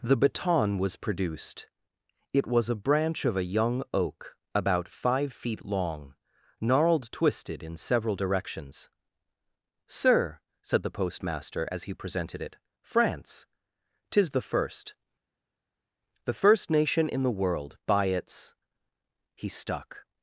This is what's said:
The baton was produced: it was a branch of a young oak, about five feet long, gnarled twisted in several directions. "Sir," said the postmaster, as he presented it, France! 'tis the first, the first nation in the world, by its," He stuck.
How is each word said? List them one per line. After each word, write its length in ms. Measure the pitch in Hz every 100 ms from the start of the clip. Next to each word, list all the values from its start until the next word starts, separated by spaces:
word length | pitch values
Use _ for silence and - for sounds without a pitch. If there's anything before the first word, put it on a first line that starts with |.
The 140 | 117 127
baton 600 | 139 - 180 165 104 98
was 180 | 95 -
produced: 720 | - 92 90 80 - - - _ _ _ _ _ _
it 140 | 139 -
was 240 | 120 113
a 100 | 110
branch 420 | 127 147 160 160
of 140 | 135 95
a 60 |
young 400 | 90 101 117 123 -
oak, 420 | 98 85 - - _ _
about 320 | 101 95 90 85
five 440 | - 127 131 143
feet 320 | - 120 110
long, 520 | - 98 87 78 71 - _ _ _ _
gnarled 540 | 113 135 165 160 120
twisted 540 | - 160 - - 76
in 100 | 80
several 400 | 82 - 120 110
directions. 720 | 95 95 95 - - 69 - - _ _ _ _ _ _ _ _ _ _
"Sir," 500 | - 262 208 85 78 _ _
said 220 | - 113
the 140 | 90 -
postmaster, 680 | 90 - 90 78 - 85 80
as 140 | 92
he 180 | - 92
presented 400 | 92 90 80 -
it, 180 | 78 - _ _
France! 640 | - 226 214 78 - - - _ _ _ _ _ _
'tis 220 | 208 170
the 160 | 131 -
first, 480 | 113 71 - - - _ _ _ _ _ _ _ _ _ _ _ _ -
the 80 |
first 360 | 117 196 214 -
nation 380 | 156 151 - 160
in 160 | 135
the 140 | 131 98
world, 400 | 95 82 71 - -
by 220 | 101 98
its," 460 | 92 - - - _ _ _ _ _ _ _ _ _
He 120 | 101
stuck. 560 | - - 78 - - _ _